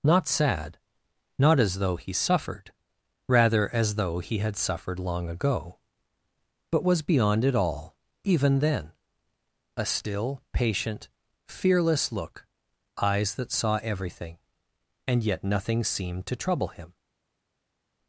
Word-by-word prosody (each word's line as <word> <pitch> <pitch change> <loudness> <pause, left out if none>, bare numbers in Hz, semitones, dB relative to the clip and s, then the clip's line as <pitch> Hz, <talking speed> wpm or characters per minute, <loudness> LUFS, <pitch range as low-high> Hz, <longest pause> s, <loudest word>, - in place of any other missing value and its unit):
Not 170 +5 +5
sad, 85 - 0 0.6
not 150 +2 +6
as 100 -6 +2
though 95 -2 0
he 85 - -10
suffered. - - 0 0.6
Rather 115 -4 +4
as 110 -3 +1
though 90 -5 -1
he 105 +5 -4
had 105 0 -2
suffered 90 +1 -2
long 90 -2 -4
ago; 90 - -3 0.9
but - - +1
was 180 -2 +3
beyond 120 - +2
it 135 -1 +3
all, 90 -9 -2 0.3
even 140 -8 +4
then. 140 - 0 0.9
A - - -1
still, 110 +6 -2
patient, 110 -2 -1 0.4
fearless 175 -5 +2
look, - - -8 0.5
eyes 100 +1 +1
that 125 -3 -6
saw 110 -1 +1
everything; 95 -6 -6 0.7
and 120 -2 +2
yet 105 -3 -2
nothing 105 +4 0
seemed 90 -1 -3
to 125 - -3
trouble 180 +8 -1
him. 85 +1 -16
110 Hz, 125 wpm, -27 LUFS, 95-135 Hz, 0.9 s, not